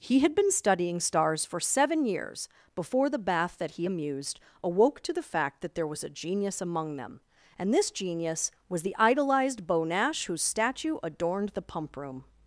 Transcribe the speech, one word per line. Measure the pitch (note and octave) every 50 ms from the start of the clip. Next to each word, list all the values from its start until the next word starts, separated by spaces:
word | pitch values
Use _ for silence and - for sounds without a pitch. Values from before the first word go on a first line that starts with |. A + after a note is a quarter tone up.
| -
He | - A#3+ C4+
had | C#4 E4 D4+
been | G4+ G4+ G4
studying | - - - G#3 F#3+ F3 F3 F3 F3 F3
stars | E3 - - E3 D#3 D#3 D#3 D#3 -
for | - - E3+
seven | - - - C4 C#4 C#4 E4 D#4+ C#4+
years | A3+ F#3 - - - - - - - _ _ _ _ _
before | - E3 - - B3+ C4+
the | C#4+ C#4 B3+
Bath | F#3+ F#3+ F3+ E3 E3+ F3 - -
that | E3+ D3+
he | - - E3+
amused | F#3 F#3+ E3+ D3 D3 C#3 C3+ C#3+ - - - - - _ _
awoke | - F3+ F3 F#3+ A3 A#3+ - -
to | - -
the | D#4+ F4 -
fact | - - E3 D3 C#3 _ _
that | - E3 _
there | F3 D#3+ D3+
was | D3+ D3 -
a | D3
genius | D3 - - E3 F#3+ G3+ G3+ G3 F#3+ -
among | F#3+ F3 E3+ D#3+ D#3 D#3 D3 C#3
them. | A#2+ - - - _ _ _ _ _ _ _ -
And | F#3 G3 A#3+
this | F#4+ G4+ -
genius | - - F#3+ F3+ E3+ E3+ E3 D#3+ E3 - - - _ _ _ _
was | F#3 E3 D#3+
the | G3 -
idolized | - A3 A3+ C4 C#4+ C#4+ C#4 C4+ C4+ C4 C4+ C4 A3 F3
Beau | D#3+ F3 E3
Nash | D#3+ E3 E3+ F#3+ A3+ C#4+ D#4 - -
whose | - F3 D#3
statue | - - - G#3+ A3 B3 C4 - - D#4 D#4 -
adorned | - E3 - - F3 E3+ F3+ G3+ G#3 G3+ -
the | -
Pump | F3+ - - E3+ D#3 C#3+ -
Room! | C3 C#3+ C#3 C3 C3 C#3 _ _ _ -